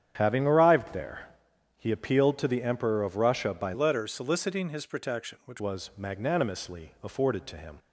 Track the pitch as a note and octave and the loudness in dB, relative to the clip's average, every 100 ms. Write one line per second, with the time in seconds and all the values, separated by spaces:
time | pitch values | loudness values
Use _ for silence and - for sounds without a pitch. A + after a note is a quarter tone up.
0 | _ - G#2+ B2+ C#3+ D#3 E3 D#3 - F2+ | _ 0 2 4 4 6 8 6 2 -10
1 | B1+ - - - _ _ _ _ A#2 G#2+ | -10 -12 -16 -20 _ _ _ _ -2 -2
2 | - C3+ C#3 C#3 C#3 B2 A#2+ A#2+ A#2 G#2+ | 2 4 4 2 -2 0 0 0 0 0
3 | G2+ F#2+ A#2 B2+ G#2+ F2+ G2 G2+ D3+ C3 | 0 2 2 2 -2 -2 -4 0 2 0
4 | A2 - C3 E3+ G3+ F#3+ F3+ D3+ - C#3+ | -4 -8 -2 -2 -2 -4 -6 -8 -8 -8
5 | - A#2 - - - B2 G#2 F#2+ - G2+ | -4 -6 -8 -16 -20 -6 -6 -6 -10 -10
6 | G2 G2 B2+ E3+ A#2+ F2+ - F2 D#2 _ | -8 -4 -2 0 0 -4 -10 -12 -14 _
7 | - - C3+ G#2 - D#2+ D#2+ D2 _ | -10 0 0 0 -6 -14 -14 -18 _